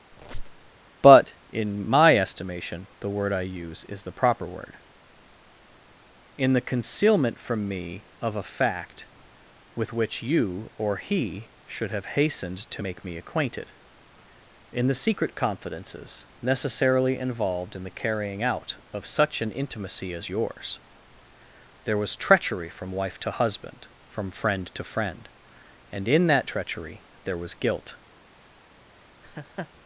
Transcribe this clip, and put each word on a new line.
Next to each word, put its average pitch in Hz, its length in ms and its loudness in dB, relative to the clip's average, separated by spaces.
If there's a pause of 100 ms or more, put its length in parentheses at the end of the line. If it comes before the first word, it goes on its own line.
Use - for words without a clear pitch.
(1000)
But 139 300 12 (200)
in 104 380 -2
my 147 280 8
estimation 92 720 -4 (140)
the 104 80 -4
word 101 240 0
I 92 80 0
use 87 480 -8
is 98 140 -10
the - 80 -10
proper 117 360 0
word. - 280 -12 (1600)
In 131 160 4
the 127 80 4
concealment 135 760 2
from 107 300 -2
me 90 340 -6 (180)
of 113 140 -2
a 101 80 -4
fact - 640 -4 (680)
with 113 180 -2
which 113 300 -2
you 113 540 0
or 104 200 0
he 110 500 -2 (200)
should 104 240 -6
have 104 260 -4
hastened 104 540 0
to - 120 -8
make 95 260 -8
me 87 120 -8
acquainted; - 560 -4 (1000)
in 123 140 0
the 135 80 2
secret - 400 0
confidences - 920 -6 (140)
necessarily 131 800 2
involved 104 560 -2
in 92 80 -8
the 92 80 -8
carrying 104 520 -4
out 120 320 -2 (180)
of 104 140 -8
such - 340 0
an 107 100 -2
intimacy 98 640 -6
as 85 160 -8
yours; - 500 -4 (1080)
there 107 120 0
was 104 160 -2
treachery 98 540 2
from 95 240 -10
wife 95 260 -4
to - 140 -4
husband, - 560 -2 (200)
from 95 220 -6
friend 95 440 -2
to - 100 -8
friend, 98 440 -4 (600)
and 98 160 -6
in 165 220 4
that 139 180 2
treachery 87 560 -6 (240)
there 90 140 -2
was 87 160 -6
guilt. - 420 -2 (1900)